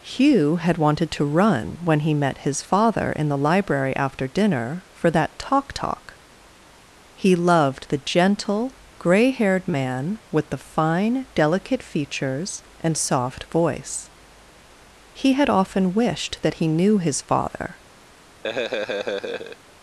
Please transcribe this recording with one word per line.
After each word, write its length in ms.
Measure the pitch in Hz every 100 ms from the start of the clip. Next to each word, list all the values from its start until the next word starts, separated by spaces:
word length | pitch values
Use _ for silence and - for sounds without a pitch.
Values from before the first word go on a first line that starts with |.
Hugh 520 | - - 277 240 147
had 240 | 175 175 170
wanted 320 | 151 151 165
to 140 | -
run 520 | 143 156 214 135 85 147
when 200 | 170 151
he 160 | 156
met 240 | 147 139 -
his 240 | 147 135
father 480 | - 190 226 - -
in 180 | - 151
the 80 | 143
library 580 | 147 185 196 139 135
after 320 | 131 139 - 131
dinner 600 | - 214 139 117 175 -
for 200 | - -
that 260 | 160 151 -
talk 360 | - 277 277
talk. 440 | - - - - - - - - - - - - - -
He 220 | - 196
loved 520 | 175 175 170 139 131 -
the 100 | 143
gentle, 760 | - 175 185 202 - 208 254 - - -
gray 320 | 170 190 254
haired 380 | 254 202 185 180
man 500 | 143 131 127 151 214 -
with 200 | 156 -
the 60 | 135
fine, 680 | - - 160 170 214 262 254
delicate 480 | - 151 185 - 254
features 800 | - 175 143 - 135 131 196 - - -
and 160 | 165
soft 480 | 151 - 143 123 - -
voice. 580 | 160 170 - - - - - - - - - - - - - -
He 220 | - 269
had 160 | 262 277
often 440 | 202 196 196 185
wished 460 | 196 233 151 - -
that 120 | 165
he 120 | - 160
knew 320 | 156 196 214
his 220 | 165 131
father. 600 | - 135 - - - - - - - - - - 110 120 110 117 104 104 107 98 - 90 92 - - -